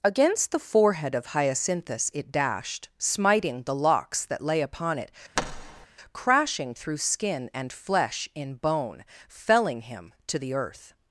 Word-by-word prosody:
Against 280 - +4
the 335 - 0
forehead 210 - +3
of 120 - -3
Hyacinthus 150 +5 0
it - - -8
dashed, - - -2
smiting 200 - +2
the 135 +2 -3
locks 155 +3 +2
that - - -6
lay 155 +2 +1
upon 165 +3 -3
it, - - -9 1.0
crashing 255 - +2
through 155 +6 -6
skin 150 - -1
and 130 -1 -7
flesh 190 +6 -1
in 140 -3 -9
bone, 155 +4 -2 0.2
felling 220 - +2
him 110 -8 -15
to 155 - -1
the 135 -2 -6
earth. 135 -4 -6
155 Hz, 140 wpm, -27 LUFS, 135-200 Hz, 1.0 s, Against